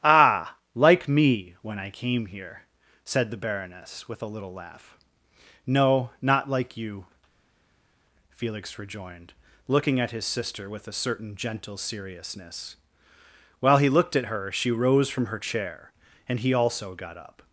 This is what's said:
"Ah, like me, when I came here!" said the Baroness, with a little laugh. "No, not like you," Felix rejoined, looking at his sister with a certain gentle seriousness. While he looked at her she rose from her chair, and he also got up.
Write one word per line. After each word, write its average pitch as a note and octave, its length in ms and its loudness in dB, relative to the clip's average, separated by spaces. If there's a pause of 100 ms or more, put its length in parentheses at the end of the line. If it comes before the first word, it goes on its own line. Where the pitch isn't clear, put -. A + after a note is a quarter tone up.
"Ah, C#3+ 520 6 (180)
like D#3+ 340 6
me, C3 540 4
when G#2+ 160 -8
I G2 140 -8
came B2 380 -4
here!" F#2 340 -14 (420)
said A#2 280 -2
the G2+ 120 -10
Baroness, F#2+ 640 -8
with A2+ 160 -10
a G#2+ 80 -8
little G2 220 -10
laugh. F2 440 -16 (720)
"No, C3 440 2 (100)
not C3+ 280 0
like C3 280 -4
you," G#2 300 -10 (1200)
Felix G#2+ 500 -10
rejoined, F2+ 540 -16 (340)
looking C3+ 320 2
at A#2+ 140 -2
his A2+ 120 -6
sister - 440 -6
with G#2 180 -12
a G#2+ 60 -12
certain G#2+ 420 -6
gentle G#2 420 -8
seriousness. F#2 1000 -12 (840)
While C#3 200 6
he C#3+ 100 4
looked D3+ 260 4
at B2+ 120 2
her G2 260 -6
she - 180 -2
rose C3 380 4
from B2+ 180 -2
her G#2+ 120 -6
chair, G2 520 -6 (380)
and B2 100 -2
he B2+ 140 0
also A#2 420 0
got F2 220 -12
up. - 260 -20 (100)